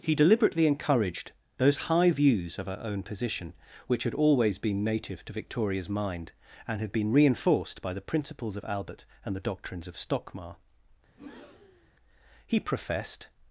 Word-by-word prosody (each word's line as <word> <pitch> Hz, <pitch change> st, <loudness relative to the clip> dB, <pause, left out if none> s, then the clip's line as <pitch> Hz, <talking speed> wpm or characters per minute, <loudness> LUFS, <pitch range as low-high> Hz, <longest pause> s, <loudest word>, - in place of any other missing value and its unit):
He 155 Hz, -1 st, +1 dB
deliberately 165 Hz, +1 st, +6 dB
encouraged 140 Hz, -, +1 dB, 0.3 s
those 140 Hz, +2 st, +5 dB
high 170 Hz, +2 st, +4 dB
views 130 Hz, -, +3 dB
of 95 Hz, -, -5 dB
her 95 Hz, +1 st, -6 dB
own 105 Hz, -4 st, -4 dB
position 95 Hz, -4 st, -4 dB, 0.3 s
which 125 Hz, -1 st, 0 dB
had -, -, -2 dB
always 125 Hz, -10 st, +4 dB
been 100 Hz, -1 st, -1 dB
native 110 Hz, -4 st, -3 dB
to -, -, -10 dB
Victoria's 100 Hz, -4 st, -3 dB
mind 100 Hz, -5 st, -4 dB, 0.4 s
and 110 Hz, -2 st, -3 dB
had 110 Hz, -2 st, -4 dB
been 105 Hz, 0 st, 0 dB
reinforced 140 Hz, -1 st, +4 dB
by 95 Hz, -, -3 dB
the 100 Hz, -, -7 dB
principles 140 Hz, -5 st, -4 dB
of 100 Hz, -, -8 dB
Albert 100 Hz, -1 st, -6 dB, 0.2 s
and 95 Hz, -, -3 dB
the 95 Hz, -, -7 dB
doctrines 95 Hz, -5 st, -6 dB
of 90 Hz, +1 st, -12 dB
Stockmar. -, -, -5 dB, 1.9 s
He -, -, +2 dB
professed -, -, -4 dB
110 Hz, 150 wpm, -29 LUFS, 95-145 Hz, 1.9 s, deliberately